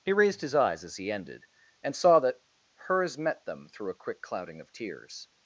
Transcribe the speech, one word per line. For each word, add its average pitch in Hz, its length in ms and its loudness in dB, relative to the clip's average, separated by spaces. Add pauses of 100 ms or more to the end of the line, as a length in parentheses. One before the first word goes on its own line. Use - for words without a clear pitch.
He 190 100 0
raised 202 280 4
his 139 140 -4
eyes 92 280 4
as 85 140 -12
he 98 140 -4
ended, 80 340 -8 (380)
and 143 120 -4
saw 170 240 6
that 127 220 0 (320)
hers 185 440 -2
met 151 280 -4
them 76 240 -10
through 98 220 -6
a 90 40 -8
quick - 260 -8
clouding 82 380 -8
of 73 120 -18
tears. 76 560 -10 (180)